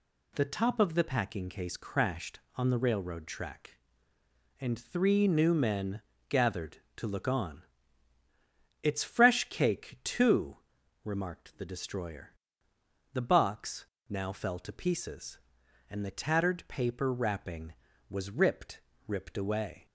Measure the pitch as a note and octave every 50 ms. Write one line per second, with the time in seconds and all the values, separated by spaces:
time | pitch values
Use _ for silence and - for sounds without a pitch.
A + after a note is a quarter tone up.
0 | _ _ _ _ _ _ _ - C#3 C3+ - - G#3+ B3 A#3+ - G#3 E3+ D#3+ E3+
1 | E3 - C3 B2 G2 - - G2+ F#2 F2+ - G#2 F2+ F2+ - - - - - C#3+
2 | B2 G2 E2+ E2 - - - - _ _ _ - B2+ B2+ B2+ A#2 B2 B2 A2+ G2+
3 | F2 F2 E2+ E2 D#2+ - - - F2+ D2+ C2 - - - - _ _ _ _ _
4 | _ _ _ _ _ _ _ _ _ _ _ _ C3+ B2 A#2+ A2+ - - - F3
5 | F#3 G3 G3+ G3+ G3+ G3 E3 D#3 D#3 E3 F3 D#3+ C3 A2 G#2 G2 F#2+ G2 G2 G#2+
6 | _ _ _ _ _ _ - B2+ B2 A#2 F#2 F#2+ D#2+ D#2 - - _ _ _ -
7 | - A2 G2 F#2+ - C3 C3 C3 G2+ E2 - D#2+ - _ _ _ _ _ _ _
8 | _ _ _ _ _ _ _ _ _ _ _ _ _ _ _ _ - D3+ C#3+ -
9 | - - - - A#3 B3 A#3+ - - - - - D3 A#2 G2+ - - - - -
10 | _ - - - E3+ B3 F3+ A2 E2 C#2+ C#2 _ _ _ _ _ _ _ _ _
11 | _ G#2+ G2+ G2 G2 F2+ E2 _ _ - _ - G2+ E2 F#2 - - - - G2
12 | F2 E2+ D#2 C2+ - - _ _ _ _ _ _ _ _ _ _ _ _ _ _
13 | _ _ - C3 B2 B2 F3+ E3+ A#2+ G2 G#2+ - - - - - - _ _ _
14 | _ _ G#2 F#2+ F#2+ F#2+ F#2+ - - G2 F2+ F2 - - - - - F3+ F3 -
15 | - E2 C#2+ - - - - - _ _ _ _ _ _ _ _ _ _ G2+ G#2
16 | G2+ G2 - - - D3+ D#3 E3 E3 F3+ F3+ F3 - - - - B2+ A#2+ A#2+ -
17 | C3+ C3 B2+ B2 A#2+ G#2+ G2+ F#2+ - - E2+ D#2+ D#2+ E2 E2+ _ _ _ _ _
18 | _ _ G2 G2 F#2 G2 G2+ C3+ F#3+ E3 - - - - - - _ _ _ _
19 | _ - G#2 F#2+ - - _ G#2 G2 G2 G#2+ A2 G#2+ F2+ C#2+ - - _